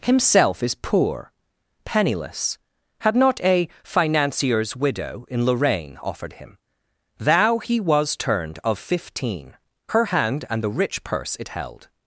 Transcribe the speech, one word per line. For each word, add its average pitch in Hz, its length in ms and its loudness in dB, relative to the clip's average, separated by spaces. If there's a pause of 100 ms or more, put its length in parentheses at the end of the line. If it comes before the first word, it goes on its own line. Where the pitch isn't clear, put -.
Himself 190 600 4
is 123 120 -2
poor; 95 560 0 (540)
penniless, 101 720 -2 (440)
had 214 140 2
not 262 260 4
a 180 260 2 (160)
"Financier's 143 920 0
widow 104 520 -4
in 120 180 -2
Lorraine" 117 560 0
offered 85 320 -8
him, - 240 -18 (600)
thou 185 420 2
he 233 200 -2
was 151 360 2
turned 85 480 -2
of 110 160 0
fifteen, 98 760 -6 (340)
her 226 160 2
hand 143 460 -2
and 113 140 -2
the 107 80 0
rich 151 340 -4
purse - 360 -6
it - 100 -8
held. 64 380 -10 (180)